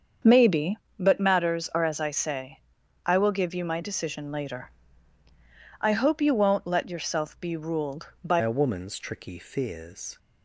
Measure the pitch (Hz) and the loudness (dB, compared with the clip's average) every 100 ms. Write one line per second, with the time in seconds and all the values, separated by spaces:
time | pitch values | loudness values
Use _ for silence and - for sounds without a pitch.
0 | _ _ 220 254 233 160 156 214 _ - | _ _ 6 8 8 4 -2 -6 _ 0
1 | 185 190 196 185 170 170 - 170 165 156 | 2 4 4 2 2 -2 -2 0 0 -2
2 | 151 147 160 139 131 139 _ _ _ _ | -4 -4 -4 -6 -8 -18 _ _ _ _
3 | - 185 208 196 175 180 175 165 147 - | 0 2 2 0 -2 -2 -4 -4 -6 -6
4 | 160 156 147 147 139 127 - _ _ - | -6 -6 -8 -6 -6 -10 -14 _ _ -20
5 | _ _ _ _ _ - - - 214 214 | _ _ _ _ _ -20 -20 -4 0 2
6 | 269 311 294 233 202 202 - 175 - 170 | 2 2 2 4 4 2 0 -2 -2 -8
7 | - 165 151 - 175 165 156 165 147 147 | -4 -4 -4 -8 -8 -6 -4 -2 -4 -8
8 | - _ 160 170 113 120 143 92 92 - | -14 _ 0 0 2 2 0 0 -8 -12
9 | - - - 87 - - 123 82 82 95 | -10 -12 -12 -14 -8 -6 -4 -6 -12 -14
10 | - - _ _ | -16 -16 _ _